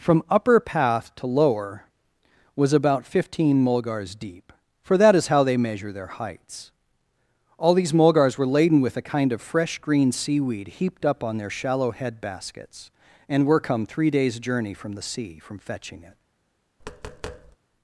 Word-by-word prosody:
From 165 -2 +3
upper 225 +3 +5
path 120 - -2
to 130 - -8
lower 105 -8 0 0.7
was 140 +1 +1
about 140 -4 +2
fifteen 155 -7 +1
Mulgars 115 -6 -3
deep, 100 -4 -16 0.3
for 190 - +1
that 215 +2 +8
is 170 -5 +2
how 145 -2 +4
they 130 -2 0
measure 105 -4 -4
their 95 -2 -12
heights. - - -13 0.9
All 165 +2 +4
these 180 -3 0
Mulgars 160 -5 +5
were 135 -1 -1
laden 150 +3 +4
with 120 -4 -1
a - - -9
kind 140 -4 0
of 115 - -7
fresh 165 -1 -2
green 145 -5 +1
seaweed 130 -6 -3
heaped 185 -3 -5
up 145 -1 0
on 110 -2 -5
their 100 -2 -8
shallow 130 +3 -3
head 120 -3 -9
baskets, 100 -4 -13 0.4
and 140 -1 +1
were 160 +1 +4
come 120 -8 -4
three 160 -1 -1
days' 130 -5 -1
journey 120 -5 -5
from 105 +2 -12
the 100 - -13
sea 95 -4 -9
from 105 +6 -17
fetching 95 - -13
it. - - -27
130 Hz, 165 wpm, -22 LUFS, 110-155 Hz, 0.9 s, that